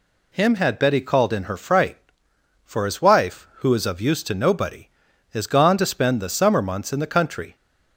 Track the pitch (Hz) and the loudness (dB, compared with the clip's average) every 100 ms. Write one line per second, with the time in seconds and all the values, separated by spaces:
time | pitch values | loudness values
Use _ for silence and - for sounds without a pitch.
0 | _ _ _ - 220 214 160 110 139 139 | _ _ _ -2 0 2 0 2 0 0
1 | - 139 113 107 92 95 - 185 131 - | 0 2 2 -2 -6 -10 0 0 0 -6
2 | _ _ _ _ _ _ _ 117 101 - | _ _ _ _ _ _ _ -4 -4 2
3 | 180 208 90 - - - 135 117 101 87 | 4 4 2 -8 -20 -4 0 0 -2 -4
4 | 120 160 - 95 156 196 92 - - _ | -2 -4 -4 -2 0 0 -4 -8 -20 _
5 | _ _ _ 113 101 139 160 190 185 - | _ _ _ -8 0 4 4 2 -2 -2
6 | 127 123 95 - 196 190 95 95 - 139 | -2 -2 -4 0 2 2 -2 -6 -6 -6
7 | 151 175 160 - 82 _ _ _ _ | -2 -2 -2 -6 -14 _ _ _ _